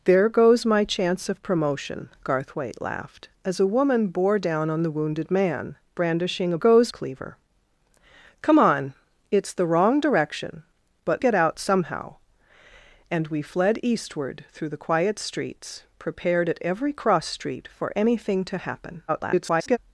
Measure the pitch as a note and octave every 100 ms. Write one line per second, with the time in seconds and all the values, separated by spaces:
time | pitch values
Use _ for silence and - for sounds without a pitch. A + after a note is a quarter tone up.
0 | - F#3 G#3+ A3+ A3+ A#3+ A3+ G#3 G#3 -
1 | F3 F3+ - F#3+ - F3 D3 C#3+ - -
2 | C3+ _ - C3+ C3+ - B2 - - -
3 | - - - _ G3 F#3 F#3+ A#3 C#4 A#3+
4 | G#3 F3 F#3+ G#3 F#3 D#3 D#3 D#3+ E3 D3+
5 | D#3 D#3 D#3+ F#3 F#3+ B2+ G2+ D3 _ -
6 | E3+ E3 F3+ - F3 E3 A#3 A3+ A#3+ -
7 | C3+ C3 - - _ _ _ _ _ _
8 | _ - - _ - D4+ G#3 C#3+ C#3 -
9 | _ _ _ G3+ - - E3+ E3 G3+ C#4+
10 | D4+ G3 D3 - - E3 _ _ _ _
11 | - D#3 B3+ G#3 E3 - - F#3+ D#3+ -
12 | - - _ _ _ _ - - - _
13 | _ E3+ D#3 D#3 D3 F3+ F#3 A#3 A#3+ A3+
14 | - D#3 C3 - - - D#3 D3 - E3
15 | F#3+ G#3+ - - C3 - - - _ _
16 | E3+ - F3+ F3 E3+ - E3+ F#3+ C#4+ C#4+
17 | A3+ F3 - - D3 C3 - - D#3+ -
18 | A3+ A#3 - F#3+ F#3 F3+ D3+ B2 - E3+
19 | - D#3 - F3+ - E3 - A#3+ _